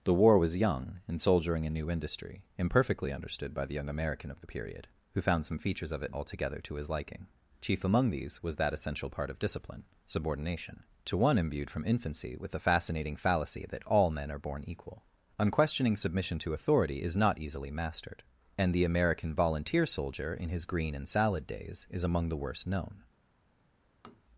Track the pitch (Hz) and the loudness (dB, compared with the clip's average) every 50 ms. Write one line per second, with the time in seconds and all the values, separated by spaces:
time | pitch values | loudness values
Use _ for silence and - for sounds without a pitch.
0 | _ 95 90 87 104 113 107 95 85 82 85 90 110 104 76 65 67 71 90 90 | _ 4 6 8 10 10 10 8 6 4 2 2 2 2 2 0 -4 -8 -10 -12
1 | - - 85 80 - 101 92 90 80 85 82 80 78 78 78 80 76 82 87 82 | -6 -4 -2 2 4 6 6 6 4 2 0 0 0 0 -2 -2 -2 0 -2 -2
2 | 73 76 - - - - 64 95 - _ _ - 90 87 - 123 - - 104 - | -2 -4 -6 -8 -10 -12 -14 -14 -20 _ _ -2 -2 4 4 4 4 4 0 -2
3 | - 69 69 - - - - - 71 67 69 69 69 69 73 73 71 71 73 76 | -2 -4 -4 -4 -6 -8 -8 -6 -6 -6 -4 -4 -4 -4 -4 -4 -4 -4 -4 -2
4 | 80 78 71 - - 69 67 - - - - 65 55 52 50 50 - _ _ _ | -2 -2 -4 -4 -8 -12 -12 -12 -14 -10 -8 -8 -8 -8 -10 -12 -16 _ _ _
5 | _ _ _ 98 - 98 87 82 78 - 82 76 - 101 87 - 87 76 80 71 | _ _ _ -2 2 2 2 2 2 -2 -4 -2 -2 -2 -2 -2 -4 -6 -4 -4
6 | 71 71 - 71 71 - - - 76 67 71 - - - 76 73 73 73 78 76 | -4 -6 -4 -6 -6 -8 -6 -6 -4 -4 -4 -8 -8 -8 -8 -6 -4 -4 -4 -4
7 | 76 - - 90 92 - _ _ _ _ _ _ - - 98 92 - 92 101 120 | -4 -8 -12 -16 -16 -18 _ _ _ _ _ _ -2 -2 -2 0 2 4 4 4
8 | 135 117 80 67 65 73 - - - 82 78 - 78 73 76 - - 80 73 - | 4 2 -2 -2 -4 -6 -8 -4 -4 -4 -2 0 0 0 0 -2 -4 -4 -4 -4
9 | - 71 - - 73 69 69 - - 104 - - - - - - - _ _ _ | -6 -6 -6 -6 -6 -6 -4 -4 -4 -4 -4 -4 -8 -10 -14 -16 -16 _ _ _
10 | _ - - 90 76 78 73 69 76 82 87 80 - - - - - _ _ _ | _ -6 -4 -2 0 0 -2 -2 -2 -4 -4 -6 -8 -12 -14 -18 -20 _ _ _
11 | _ - - 90 110 143 147 101 82 78 71 71 71 - - 110 113 110 117 120 | _ -2 0 2 4 4 4 4 2 2 0 -4 -6 -4 -6 -4 0 0 0 0
12 | - 78 73 - - 62 64 - 92 92 - 78 - 92 87 87 - - 85 78 | 0 -4 -6 -4 -6 -6 -8 -8 -8 -6 -6 0 4 4 4 4 4 0 -2 -2
13 | 76 76 73 - - 95 90 80 73 - - - - - - - - - 104 104 | -2 -4 -6 0 2 2 2 2 0 -2 -4 -6 -6 -8 -10 -10 -2 2 4 4
14 | 95 82 78 73 71 73 73 71 - 76 71 73 71 87 85 - - - - - | 4 4 2 -2 -4 -6 -8 -6 -6 -6 -6 -6 -8 -10 -12 -12 -12 -18 -18 -18
15 | _ _ _ _ _ _ _ - 107 104 - - 156 151 - - 135 117 104 - | _ _ _ _ _ _ _ 0 2 2 6 4 4 4 4 2 2 2 2 2
16 | - 92 80 95 87 - 87 78 - 80 78 - - - 151 131 92 73 69 67 | 0 0 0 0 -2 -2 -4 -4 -2 -4 -4 -2 2 4 4 4 4 2 0 -4
17 | 90 85 82 98 107 104 - - 78 73 71 69 69 69 73 78 85 80 - - | -4 -2 2 4 4 4 2 0 -6 -8 -6 -6 -8 -6 -6 -4 -4 -4 -6 -8
18 | - - - - _ _ _ _ _ _ _ - 95 90 87 87 87 85 85 87 | -12 -12 -16 -18 _ _ _ _ _ _ _ 0 2 2 4 4 4 4 4 4
19 | 87 85 80 - - 80 78 85 85 82 80 76 73 - - 170 165 - - - | 4 4 2 2 -2 -2 2 2 2 2 2 0 -2 0 2 2 2 2 0 -4
20 | 71 69 - - 71 80 - - 87 80 90 85 82 - 90 85 80 78 71 69 | -4 -4 -4 -6 -6 -6 -6 -6 -4 -4 -4 -4 -4 -2 -2 0 0 -2 -4 -6
21 | 69 - - 107 110 110 95 80 67 - - - - 85 87 - - - - 90 | -6 -2 2 2 2 2 2 -2 -4 -6 -10 -10 -8 -10 -8 -10 -10 -6 -4 -2
22 | 87 87 87 85 85 82 80 71 71 65 - - - 85 95 92 - - - 98 | 0 2 2 2 2 0 -2 -2 -4 -6 -6 -6 -4 -2 -2 -2 -4 -6 -12 -16
23 | - _ _ _ _ _ _ _ _ _ _ _ _ _ _ _ _ _ _ _ | -20 _ _ _ _ _ _ _ _ _ _ _ _ _ _ _ _ _ _ _
24 | - - - _ _ _ _ | -20 -20 -20 _ _ _ _